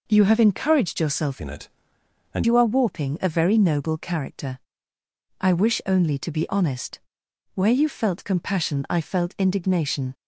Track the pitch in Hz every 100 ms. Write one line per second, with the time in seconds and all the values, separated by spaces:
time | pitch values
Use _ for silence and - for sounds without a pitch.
0 | _ 214 196 220 220 190 285 311 190 -
1 | 156 - 147 131 71 143 - _ _ _
2 | _ _ _ - 233 240 233 254 240 -
3 | 139 147 185 160 170 220 185 147 151 156
4 | - 170 143 - 139 131 _ _ _ _
5 | _ _ _ _ 190 175 220 - - 190
6 | 165 139 - 151 - 202 165 131 - -
7 | _ _ _ _ _ - 196 254 302 -
8 | 214 170 - 180 - 190 - 139 - 175
9 | - 180 175 - 190 175 180 185 151 -
10 | 131 -